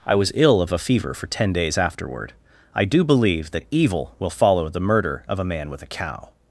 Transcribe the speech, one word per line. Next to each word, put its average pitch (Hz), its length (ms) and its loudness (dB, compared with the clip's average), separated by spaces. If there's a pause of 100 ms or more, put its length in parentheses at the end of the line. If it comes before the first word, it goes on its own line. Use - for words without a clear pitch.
I 110 100 2
was 101 180 2
ill 127 280 4
of 87 100 -2
a 87 80 0
fever - 340 -2
for - 140 -10
ten 98 260 -2
days 82 240 0
afterward. 67 560 -4 (400)
I 101 120 2
do 135 180 2
believe 107 480 2
that - 180 -6
evil 110 480 0
will 92 120 -4
follow 92 380 2
the 80 120 -6
murder 92 480 0
of 95 120 -6
a 95 40 -4
man 80 260 -6
with 71 120 -12
a - 60 -18
cow. - 440 -10 (200)